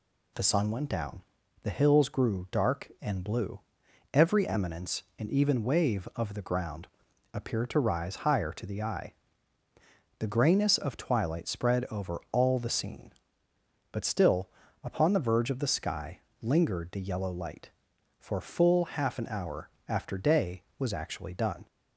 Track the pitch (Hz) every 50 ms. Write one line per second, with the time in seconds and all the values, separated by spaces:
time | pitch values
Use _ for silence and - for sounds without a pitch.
0 | _ _ _ _ _ _ _ - 101 - - 101 104 104 110 127 147 143 104 87
1 | 76 71 - 98 - _ _ _ _ _ _ _ - 107 92 - 139 147 143 151
2 | 139 - - - 127 117 101 92 90 - - 107 95 113 139 - - - - _
3 | 156 107 98 92 90 98 110 123 104 85 - - _ _ _ _ _ _ _ _
4 | _ _ - 135 165 175 208 208 185 - - 107 92 85 82 85 90 - - -
5 | - _ _ - 113 107 - 135 143 143 135 120 107 123 143 175 170 131 104 95
6 | 90 - _ - 113 101 101 104 92 - 90 92 90 82 73 76 85 - _ _
7 | _ _ _ _ _ _ - 107 - - - 113 120 120 - 156 127 110 87 85
8 | 85 95 - - - 151 143 113 85 78 - - - 95 101 101 107 113 98 82
9 | - - _ _ _ _ _ _ _ _ _ _ _ _ _ - _ - _ _
10 | _ _ _ _ 113 104 107 113 127 156 185 202 208 208 - - - 127 - -
11 | - - 127 113 95 82 80 85 - - - - - 120 123 123 123 - 113 104
12 | 98 87 85 - - _ - 123 127 131 131 123 120 117 - - - 98 - -
13 | - - _ _ _ _ _ _ _ _ _ _ _ _ _ _ _ _ - 107
14 | - - - - 190 151 95 90 98 _ _ - - _ _ _ - 127 - -
15 | 151 180 208 190 127 117 113 117 120 123 135 135 143 - - - - 90 80 78
16 | 76 73 - - _ _ _ _ - 113 135 170 175 127 98 85 85 87 - 101
17 | 92 95 90 92 95 92 90 87 90 78 - - - - _ _ _ _ _ _
18 | _ _ _ _ - - 107 92 - - - - 175 175 180 175 170 - - -
19 | 143 127 - - 120 - 110 101 90 82 73 76 - _ _ _ _ - 113 98
20 | - - 98 92 95 143 160 151 101 87 90 - _ _ _ _ 139 117 98 78
21 | 80 - - - 92 87 90 - 113 104 87 78 - _ _ _ _ _ _